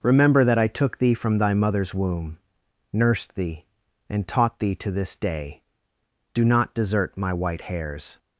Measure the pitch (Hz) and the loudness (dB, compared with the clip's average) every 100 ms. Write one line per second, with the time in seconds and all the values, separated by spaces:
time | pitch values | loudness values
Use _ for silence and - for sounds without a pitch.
0 | 120 135 147 139 120 113 110 - 135 - | 4 6 6 6 4 4 0 0 -2 2
1 | 127 117 117 107 104 101 104 101 95 95 | 0 2 0 0 2 2 2 0 -2 -2
2 | 95 87 80 78 _ _ _ _ _ 107 | -2 -2 -6 -12 _ _ _ _ _ 0
3 | 120 117 - - 87 80 _ _ _ _ | 0 0 -4 -6 -6 -6 _ _ _ _
4 | _ 104 98 - 117 _ 104 95 104 95 | _ -6 -2 0 0 _ -4 -2 -4 -4
5 | 92 - 98 80 73 - _ _ _ _ | -6 -4 -4 -4 -8 -12 _ _ _ _
6 | _ _ _ 117 117 120 117 - 101 104 | _ _ _ 0 2 2 0 -4 -2 0
7 | 90 - 98 90 87 85 - 87 76 73 | -2 -4 -4 -2 -4 -6 -8 -8 -6 -10
8 | - - _ | -14 -18 _